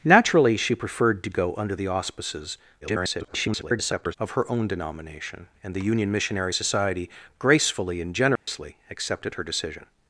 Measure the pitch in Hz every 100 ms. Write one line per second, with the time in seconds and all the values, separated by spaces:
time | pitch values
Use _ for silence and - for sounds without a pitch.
0 | 151 202 233 170 127 107 - 117 107 -
1 | 117 101 104 95 90 85 104 98 95 92
2 | - - - 78 76 - - _ - 90
3 | 92 - - - - 107 80 120 - 92
4 | - 82 107 - - 120 107 92 78 78
5 | 80 76 - - 87 _ 101 92 98 113
6 | 101 104 - 101 92 - - 107 101 90
7 | 87 - - _ 123 151 - - 90 87
8 | 85 87 135 123 - - 76 - _ -
9 | - 92 - - 82 - 80 76 - _